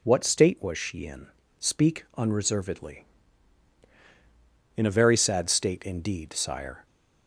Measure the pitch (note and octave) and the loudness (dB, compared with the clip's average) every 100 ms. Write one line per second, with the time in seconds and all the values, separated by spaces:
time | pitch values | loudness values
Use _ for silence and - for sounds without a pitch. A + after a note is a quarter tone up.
0 | A2 C3 - - E3 - F#2+ D#2+ - F2 | 4 2 2 4 4 4 -8 -6 -10 -10
1 | D#2 C2+ C#2 _ _ _ - - D#3 D#3+ | -12 -14 -20 _ _ _ -8 2 0 0
2 | - - A2 G#2 G2+ G#2 F#2+ E2 D#2 - | -14 -4 -2 0 -2 -2 -4 -8 -10 -18
3 | _ _ _ _ _ _ _ _ _ _ | _ _ _ _ _ _ _ _ _ _
4 | - _ _ _ _ _ _ - A2 G2 | -20 _ _ _ _ _ _ -2 0 6
5 | A#2 A#2 - F#2 F2 - G#2 F2+ G2 F2+ | 6 6 2 0 0 -2 -2 -4 -8 -6
6 | F2 F2+ D2+ - - C2 C2+ B1 _ _ | -4 -6 -6 -8 -6 -6 -10 -14 _ _
7 | _ _ | _ _